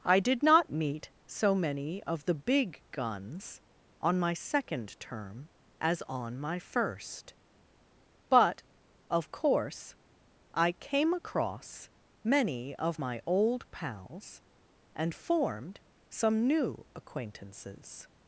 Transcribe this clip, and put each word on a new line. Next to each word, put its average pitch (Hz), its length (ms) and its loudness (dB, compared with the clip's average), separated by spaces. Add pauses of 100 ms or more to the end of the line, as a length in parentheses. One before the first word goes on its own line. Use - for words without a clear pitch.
I 185 160 6
did 247 220 2
not 311 300 6
meet 151 400 -4 (160)
so - 260 2
many 156 520 -2
of 160 200 -2
the 180 80 2
big 240 560 0
guns 117 720 -6 (380)
on 180 200 2
my 170 140 2
second 160 680 -4
term 110 500 -10 (300)
as 165 280 0
on 123 320 -6
my 151 180 -4
first; - 760 -4 (920)
but, 226 360 6 (480)
of 165 180 0
course, 151 680 -2 (600)
I 170 160 4
came 302 420 0
across - 760 -4 (320)
many 156 540 0
of 160 220 0
my 127 300 -2
old 214 460 2
pals 120 680 -10 (540)
and 160 180 0
formed 180 680 -2 (280)
some 220 380 2
new 277 480 0
acquaintances. - 1120 -12 (200)